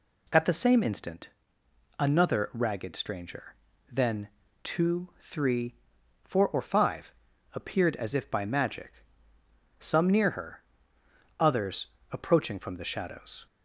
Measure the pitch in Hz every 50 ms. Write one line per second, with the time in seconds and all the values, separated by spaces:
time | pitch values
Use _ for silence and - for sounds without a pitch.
0 | _ _ _ _ _ _ - 160 - - 165 - - 240 254 240 185 120 101 -
1 | - - 82 - - - _ _ _ _ _ _ _ _ _ _ _ _ _ -
2 | 147 139 143 165 180 165 127 107 104 - - 113 120 110 104 95 - 90 - -
3 | - - 101 90 87 87 - - - - - _ _ _ _ _ _ _ 127 131
4 | 127 120 110 104 101 - _ _ _ _ _ _ _ - - - 170 170 175 175
5 | 180 - _ _ - - - 156 143 131 123 120 120 120 - _ _ _ _ _
6 | _ _ _ _ _ - - 190 202 - - 135 - - - 208 196 113 80 80
7 | - - _ _ _ _ _ _ _ _ - 127 - - - 190 180 165 135 -
8 | 120 107 139 139 - _ - 104 101 101 127 143 165 - - - - - _ -
9 | _ _ _ _ _ _ _ _ _ _ _ _ _ _ _ _ - - - 160
10 | 175 185 190 214 214 180 - - 82 82 - - _ _ _ _ _ _ _ _
11 | _ _ _ _ _ _ _ - 160 156 131 117 101 95 92 - - _ _ _
12 | _ _ - - - - 175 156 - - 107 92 - - 92 85 - - - 110
13 | 92 85 - - - - - - - _ _ _